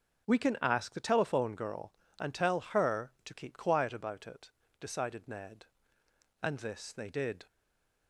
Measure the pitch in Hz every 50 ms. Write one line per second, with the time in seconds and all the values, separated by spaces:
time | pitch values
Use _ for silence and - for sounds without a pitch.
0 | _ _ _ _ _ - 233 233 - 277 220 - 151 131 120 120 - - - 165
1 | - - 226 233 185 - - 139 123 113 107 - 117 104 104 - - - _ _
2 | _ _ _ - - 147 - - 180 180 185 170 - - - 214 175 123 107 110
3 | 120 - _ _ _ - - - - 123 _ - - 170 165 151 135 113 123 110
4 | 101 107 104 98 - 117 107 - - - _ _ _ _ _ _ 131 127 - 151
5 | 127 120 113 113 - - 110 101 98 98 110 110 - _ _ _ _ _ _ _
6 | _ _ _ _ _ _ _ _ - 165 147 113 113 110 101 - - - - -
7 | 110 101 - 143 139 120 101 90 - _ _ _ _ _ _ _ _ _ _ _
8 | _